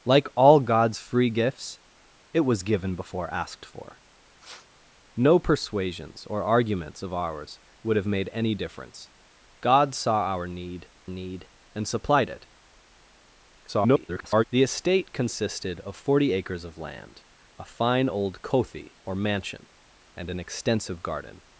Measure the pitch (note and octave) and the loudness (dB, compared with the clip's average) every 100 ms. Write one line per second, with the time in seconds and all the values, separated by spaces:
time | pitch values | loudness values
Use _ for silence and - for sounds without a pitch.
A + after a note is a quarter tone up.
0 | A#2 C#3 - - C3+ D#3 A#2+ A2+ A#2 A2 | 6 4 4 6 8 8 6 2 2 -2
1 | - B2 B2 A2+ A#2 - - - _ _ | -2 2 2 2 0 -2 -16 -16 _ _
2 | _ _ _ E3 C3+ G#2+ F#2+ G#2 F#2+ F2+ | _ _ _ 0 2 0 0 -2 0 -6
3 | - F2+ E2 F2 D#2+ - - - - - | -6 -6 -4 -6 -6 -10 -16 -16 -16 -20
4 | _ _ _ _ - - - _ _ _ | _ _ _ _ -20 -20 -20 _ _ _
5 | _ - C3 F3 - D#3 - G#2 F#2+ F2 | _ 2 6 6 4 -2 0 -4 -4 -6
6 | D2+ - - G#2 F#2+ A#2+ A2+ G2 D2+ - | -12 -16 -8 -4 2 2 4 -2 -4 -10
7 | F#2+ F2 E2+ D2+ D2+ - - _ A2+ G#2+ | -6 -4 -4 -6 -12 -20 -20 _ 0 0
8 | G2 G2 G2 A2+ A2 G2+ E2+ - B1+ - | 2 -2 -2 -2 -2 0 -4 -8 -16 -16
9 | - _ _ _ _ _ B2 C3+ C#3+ B2 | -20 _ _ _ _ _ 2 4 4 0
10 | - A2 F#2 F#2 F2 F2+ F2+ F2 - _ | 0 0 0 -4 -6 -8 -10 -10 -14 _
11 | - F#2 F#2 F#2 - _ _ G#2+ G#2+ A#2 | -12 -10 -8 -10 -14 _ _ -8 -4 -4
12 | - C#3+ G#2+ - - _ _ _ _ _ | 2 2 2 -6 -18 _ _ _ _ _
13 | _ _ _ _ _ _ - A2 G#2+ C3+ | _ _ _ _ _ _ -6 0 4 2
14 | - F2+ - G#2+ A2+ B2 C3 - F3 F#3+ | 0 -10 0 2 2 2 2 2 0 0
15 | - - A#2+ - G2+ - F#2+ E2+ G2 - | 0 -4 -4 -2 -4 -4 -6 -8 -10 -8
16 | - C#3+ C#3 F#2+ F#2 F2+ E2+ D#2 D#2 C2+ | 2 2 4 0 -2 -8 -10 -12 -12 -12
17 | G1+ - _ _ _ - - - A#2 B2+ | -16 -20 _ _ _ -18 -18 -2 2 2
18 | C3 G2+ G2 F2 - C3 G#2+ D2+ - _ | 2 0 -2 -4 0 0 0 -8 -16 _
19 | - F#2+ G#2 G2+ - - - _ _ _ | -8 -2 0 -2 -4 -14 -18 _ _ _
20 | _ - F2 F2+ E2+ - - A2 - E2+ | _ -12 -8 -8 -8 -4 0 0 -2 -8
21 | F2 D2+ C#2 - _ | -6 -8 -10 -18 _